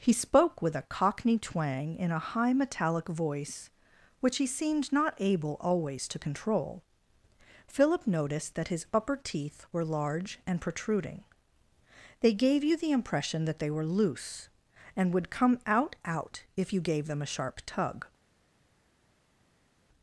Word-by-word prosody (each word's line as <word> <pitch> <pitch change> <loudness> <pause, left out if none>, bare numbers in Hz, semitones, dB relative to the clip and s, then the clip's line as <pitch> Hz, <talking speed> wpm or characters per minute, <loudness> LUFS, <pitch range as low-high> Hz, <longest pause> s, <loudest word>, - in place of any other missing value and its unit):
He 240 - +6
spoke 295 +8 +5
with 165 -2 +1
a - - -2
cockney 205 +4 +2
twang 155 -5 -3
in 180 -2 -2
a 160 -1 -3
high, 240 +2 +3
metallic 165 -12 +1
voice 155 -4 -4 0.5
which 255 -1 +2
he 275 - +2
seemed 295 +1 0
not 300 +3 +3
able 185 -7 +1
always 165 -7 0
to - - -6
control; 160 +8 -2 0.9
Philip 290 +1 +3
noticed 150 -5 -1
that 165 +1 -3
his 165 -3 -4
upper 220 +6 +2
teeth 160 - -7
were 170 -2 -1
large 160 +5 -3
and 180 -2 0
protruding; 190 +4 -3 1.0
they 230 -1 +7
gave 265 +7 +4
you 320 +3 +5
the 320 -1 -1
impression 160 - 0
that 155 -1 -3
they 155 - -1
were 155 +1 -2
loose 195 +6 -1 0.5
and 185 -2 +2
would 185 -2 +1
come 250 -1 +4
out 240 +10 +3
out - - -5
if 190 -1 -2
you 190 - +2
gave 155 -3 -1
them 145 -1 -3
a 140 -2 -4
sharp - - -4
tug. - - -4
180 Hz, 150 wpm, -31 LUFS, 160-245 Hz, 1.0 s, they